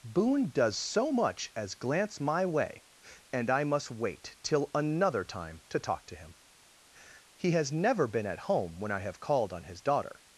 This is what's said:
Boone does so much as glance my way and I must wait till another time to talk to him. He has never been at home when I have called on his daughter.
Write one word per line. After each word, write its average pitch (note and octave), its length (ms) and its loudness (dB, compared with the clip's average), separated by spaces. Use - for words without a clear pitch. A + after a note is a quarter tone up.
Boone G#3+ 460 2
does A#2 280 4
so C4 340 0
much G#3+ 440 0
as G#2 200 -4
glance E3+ 440 -2
my D#3 260 2
way D#3 380 -2
and B2 180 0
I C3+ 140 4
must C#3+ 280 0
wait G#2+ 520 -6
till C#3+ 320 2
another D3+ 480 2
time E2 460 -10
to - 100 -2
talk - 280 -4
to - 80 -14
him. F2 200 -18
He F3+ 160 2
has D#3+ 200 2
never F3 360 2
been A2 180 0
at F#2 140 -4
home F2+ 400 -2
when G#2 120 -4
I G2+ 80 0
have G2 200 -6
called B2 340 0
on E2+ 100 -10
his D#2 180 -14
daughter. - 420 -2